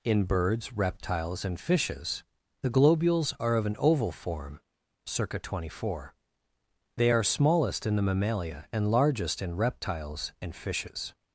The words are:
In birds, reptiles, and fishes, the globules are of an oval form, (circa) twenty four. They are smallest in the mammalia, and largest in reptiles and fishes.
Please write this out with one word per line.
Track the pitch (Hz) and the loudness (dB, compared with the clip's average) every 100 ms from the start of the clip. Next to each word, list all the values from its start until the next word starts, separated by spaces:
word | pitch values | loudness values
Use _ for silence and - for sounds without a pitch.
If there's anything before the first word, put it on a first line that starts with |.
In | 120 107 | 4 2
birds, | 95 95 90 113 - | 4 2 2 0 -4
reptiles, | 107 92 - - 87 82 90 | -2 -2 -2 -4 -2 -2 -4
and | 95 87 | -4 -4
fishes, | - 175 - 67 - - _ _ _ _ | 0 0 0 -4 -6 -8 _ _ _ _
the | 127 | 0
globules | 123 147 165 170 170 151 - | 6 6 6 4 2 0 -2
are | 117 117 | 0 2
of | |
an | 104 104 | 2 2
oval | 147 156 101 | 2 4 0
form, | - 92 80 71 73 _ _ _ _ - | -4 -6 -6 -8 -14 _ _ _ _ -8
(circa) | - 107 101 | -4 -2 -4
twenty | - 92 80 - | -4 -6 -6 -6
four. | 110 80 71 _ _ _ _ _ _ _ _ - | -4 -4 -8 _ _ _ _ _ _ _ _ 0
They | 120 | 2
are | 117 | 4
smallest | 107 - 143 170 113 - 110 | 2 2 4 4 2 -2 -2
in | 104 | 0
the | |
mammalia, | 98 95 104 107 85 87 - | 2 2 0 -2 -4 -8 -6
and | 110 104 | -2 2
largest | 117 147 113 85 - | 4 4 2 -4 -4
in | 90 85 | -4 0
reptiles | 120 - - 82 76 76 - _ | -2 -2 -6 -6 -6 -8 -10 _
and | 85 | -10
fishes. | - 98 - - - - _ _ | -8 -6 -6 -8 -10 -12 _ _